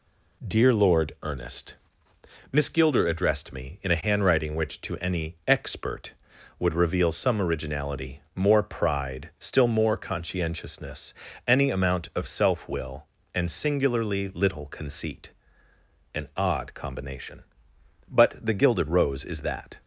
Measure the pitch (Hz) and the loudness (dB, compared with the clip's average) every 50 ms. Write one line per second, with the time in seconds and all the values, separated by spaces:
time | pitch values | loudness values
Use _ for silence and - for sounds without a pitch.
0 | _ _ _ _ _ _ _ _ 127 98 92 110 120 131 120 104 101 92 85 80 | _ _ _ _ _ _ _ _ -8 -2 2 4 6 6 6 6 6 6 6 4
1 | 80 76 - _ - 78 71 64 60 58 - - - - - _ _ _ _ _ | 2 0 -6 _ -6 -6 -6 -6 -8 -8 -8 -8 -8 -10 -16 _ _ _ _ _
2 | _ _ _ _ - - - - - - - 147 143 - - 165 160 156 135 113 | _ _ _ _ -20 -20 -20 -20 -14 0 2 2 2 4 4 4 4 4 4 4
3 | 90 85 82 80 87 82 76 - - - 67 65 65 69 80 - - 92 85 80 | 2 2 2 2 2 2 2 0 -4 -6 -8 -10 -10 -10 -12 -8 -2 -2 -2 0
4 | - 107 104 104 101 92 85 78 78 76 78 80 80 73 - - - - - - | 0 0 0 2 4 4 2 2 0 -2 -2 -2 -2 -4 -4 -8 -6 -8 -6 -4
5 | - 90 90 85 80 78 - _ _ - 135 - - - - - - 65 57 - | -2 -2 -2 -2 -4 -6 -10 _ _ 0 0 0 0 -4 -4 -4 -4 -6 -6 -6
6 | - - - _ _ _ - - - - _ _ 87 87 80 85 87 82 90 90 | -12 -18 -20 _ _ _ -20 -20 -20 -20 _ _ 0 0 2 2 2 2 4 2
7 | 87 82 80 - - 127 113 104 95 85 82 76 80 76 76 73 71 71 71 69 | 2 2 2 0 0 0 0 0 0 0 0 -2 -2 -6 -4 -4 -4 -4 -6 -6
8 | 69 65 69 - _ _ _ 92 95 98 107 107 101 - - - 87 80 73 71 | -6 -10 -10 -14 _ _ _ 0 4 6 6 4 4 0 -4 0 0 0 2 0
9 | 69 67 67 - - - _ _ - - - 135 123 120 113 110 110 110 104 - | -2 -6 -8 -10 -12 -14 _ _ -4 0 4 4 4 4 2 2 2 2 0 -2
10 | - - 90 82 82 - - 92 85 82 82 - - 82 - - - - - - | -4 -6 -6 -6 -6 -6 -4 -2 -2 -2 -4 -4 -6 -8 -8 -8 -8 -10 -8 -8
11 | - - - - - - - - _ - 123 135 139 - 98 95 95 90 92 87 | -8 -10 -10 -12 -18 -18 -18 -8 _ 2 2 4 4 2 2 2 2 2 2 0
12 | 82 - _ 90 - - - - 107 98 90 - - - 71 69 65 65 65 65 | -4 -4 _ -4 -2 -2 0 2 2 2 2 0 -6 -6 -6 -6 -6 -6 -10 -12
13 | - _ _ _ _ _ - 90 87 87 - - - 151 147 139 131 131 120 117 | -14 _ _ _ _ _ -4 -4 -2 2 2 2 2 2 0 2 0 2 2 0
14 | 113 104 101 98 98 95 - 85 95 95 87 76 71 69 - - 78 73 - - | -2 -2 -2 -2 -4 -4 0 2 2 2 2 -2 -10 -10 -10 -10 -6 -2 -2 0
15 | - 78 67 - - - _ _ _ _ _ _ _ _ _ _ _ _ _ _ | -2 -2 -6 -10 -16 -20 _ _ _ _ _ _ _ _ _ _ _ _ _ _
16 | _ _ - 76 73 - _ 92 98 92 80 67 60 - - - - 69 65 65 | _ _ -8 -8 -8 -6 _ -2 0 0 0 -2 -4 -10 -12 -10 -8 -8 -8 -6
17 | 67 67 67 64 - - - - - _ _ _ _ _ _ _ _ _ _ _ | -8 -8 -10 -10 -12 -14 -14 -18 -20 _ _ _ _ _ _ _ _ _ _ _
18 | _ - 131 117 117 - - - - 110 107 95 139 131 113 92 80 71 82 90 | _ -2 4 4 4 4 2 -6 -4 -2 2 4 4 4 4 2 0 2 2 2
19 | 82 71 69 69 - - 85 78 78 76 67 53 - - - - _ | 2 2 0 -4 -6 -6 -6 -4 -4 -4 -6 -6 -10 -16 -20 -20 _